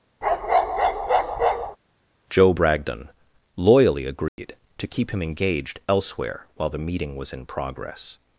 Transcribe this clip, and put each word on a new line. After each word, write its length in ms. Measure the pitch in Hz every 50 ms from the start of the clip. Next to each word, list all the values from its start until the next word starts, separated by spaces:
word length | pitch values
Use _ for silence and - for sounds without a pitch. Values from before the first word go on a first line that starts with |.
| _ _ _ _ - - - - - - - - - - - - - - - - - - - - - - - - - - - - - - - _ _ _ _ _ _ _ _ _ _ _
Joe 240 | - 98 95 95
Bragdon 580 | 90 82 82 78 78 76 71 - 58 57 - - _ _ _ _ _ _ _ _ _
loyally 500 | - 87 101 120 139 131 95 73 71 65
agreed 500 | 65 - - 78 76 _ - - - - _ _ _ _ -
to 80 | -
keep 240 | - - - 120 -
him 100 | - 98
engaged 580 | 85 80 78 76 95 95 85 73 67 - - - _
elsewhere 600 | - 98 98 - - - - 65 57 - - - _ _
while 140 | - 80 76
the 100 | 73 76
meeting 360 | 78 85 90 82 76 71 69
was 180 | 67 67 - -
in 120 | 67 64
progress. 720 | - - - 69 67 65 62 - - - - - - - _ _ _ _